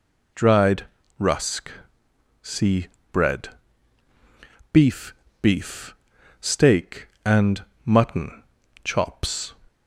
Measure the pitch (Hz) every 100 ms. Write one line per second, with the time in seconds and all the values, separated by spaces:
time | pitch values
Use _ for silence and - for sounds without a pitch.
0 | _ _ _ - 113 107 98 98 - _
1 | _ _ 95 76 - - - - _ _
2 | _ _ _ _ - - 101 92 90 _
3 | _ 90 76 67 - - _ _ _ _
4 | _ _ _ _ - _ _ 156 139 -
5 | - _ _ _ 110 90 - - - _
6 | _ _ _ _ - - 147 95 - -
7 | - _ - 107 101 98 - _ 120 110
8 | 113 90 73 - _ _ _ _ - -
9 | - _ - - - - _ _